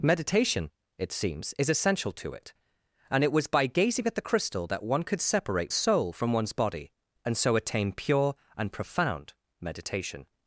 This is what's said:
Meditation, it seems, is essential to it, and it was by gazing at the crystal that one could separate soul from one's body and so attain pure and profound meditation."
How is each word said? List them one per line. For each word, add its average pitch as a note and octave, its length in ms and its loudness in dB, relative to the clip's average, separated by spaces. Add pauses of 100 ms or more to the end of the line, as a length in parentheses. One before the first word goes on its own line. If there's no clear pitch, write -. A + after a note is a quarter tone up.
Meditation, E3 680 2 (260)
it F2+ 140 -4
seems, D#2+ 480 -4
is C#3 100 2
essential F#3+ 420 0
to - 220 -8
it, - 200 -16 (580)
and C3+ 120 4
it D3 80 2
was D3+ 140 2
by C#3 220 2
gazing G#3 400 0
at A3+ 80 -4
the - 60 -2
crystal - 480 -2
that F#2+ 140 -4
one C3 220 0
could F#3+ 160 -4
separate - 540 0
soul D#3 380 2
from A#2 220 -2
one's A2+ 220 0
body F2 360 -2 (320)
and A#2 140 0
so A#2+ 180 4
attain G#2+ 380 0
pure C#3 420 0 (220)
and G#2+ 160 -4
profound G2+ 600 -4 (260)
meditation." E2+ 680 -6 (180)